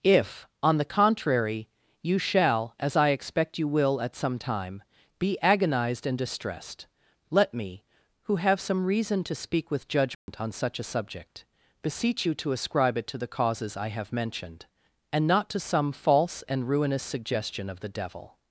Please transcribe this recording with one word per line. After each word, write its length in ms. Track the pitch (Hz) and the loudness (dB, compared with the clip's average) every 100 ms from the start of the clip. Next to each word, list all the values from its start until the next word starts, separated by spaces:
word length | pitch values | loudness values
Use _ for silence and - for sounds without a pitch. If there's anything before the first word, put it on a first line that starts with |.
If, 440 | 190 180 101 - - _ | 6 4 4 -10 -20 _
on 160 | 151 156 | 2 2
the 60 | |
contrary, 840 | 147 - 208 220 160 127 110 110 110 _ _ _ | 0 4 4 4 2 2 2 -2 -8 _ _ _
you 160 | 165 185 | 0 0
shall, 560 | - 190 160 113 117 - | 2 4 4 2 -2 -4
as 160 | 143 | 0
I 140 | 160 147 | 4 4
expect 500 | 139 - - 160 - | 2 -2 -2 -2 -2
you 80 | 151 | 0
will 340 | 151 139 135 | 2 2 2
at 140 | 120 | -2
some 240 | - 139 123 | -2 -2 -2
time, 440 | - 107 92 98 _ _ _ _ | -4 -4 -4 -10 _ _ _ _
be 180 | 190 190 | -2 2
agonized 680 | 175 202 180 131 120 123 139 | 4 4 4 2 0 -2 -2
and 100 | 127 | -2
distressed, 720 | 127 - 104 82 - - - _ _ _ _ | -4 -4 -6 -8 -14 -18 -20 _ _ _ _
let 240 | 180 196 | 2 2
me, 300 | 120 98 92 _ _ _ _ | -2 -8 -10 _ _ _ _
who 140 | - 196 | -2 0
have 240 | 190 190 | 2 0
some 240 | - 190 185 | 0 0 2
reason 400 | 208 214 196 175 | 0 0 -2 -2
to 100 | 156 | -8
speak 340 | - 165 - | -2 -2 0
with 200 | 139 - | -6 0
judgment 500 | 143 135 - - - | 0 0 -4 -16 -8
on 140 | 110 | -6
such 260 | - 123 - | -4 -4 -4
a 80 | 117 | -6
subject, 560 | 120 98 87 - - _ _ _ _ | -6 -6 -12 -14 -20 _ _ _ _
beseech 440 | 156 - 233 247 | -6 -2 -2 0
you 120 | 175 | -2
to 180 | 151 151 | -2 -2
ascribe 460 | 127 - 151 127 117 | -4 -2 2 2 2
it 80 | - | -6
to 120 | 123 | -8
the 100 | 120 | -8
causes 460 | - 117 113 107 | 0 0 0 -4
I 140 | 101 107 | -4 -6
have 240 | 107 107 | -4 -4
mentioned, 540 | 120 113 - 87 82 - _ _ _ _ | -2 -2 -6 -12 -14 -20 _ _ _ _
and 120 | 156 156 | 0 4
not 220 | 190 - | 2 2
to 120 | 196 | -6
some 320 | - 160 143 | 0 0 0
false 500 | 139 - 143 175 - | 0 4 4 4 -4
and 260 | - 135 123 | -4 -4 0
ruinous 340 | 143 147 135 | 2 2 -2
suggestion 680 | - 131 110 117 107 - 98 | -2 -6 -2 -2 -2 -6 -8
of 100 | 92 | -6
the 80 | 104 | -8
Devil. 480 | 101 92 87 101 _ _ | -6 -8 -10 -16 _ _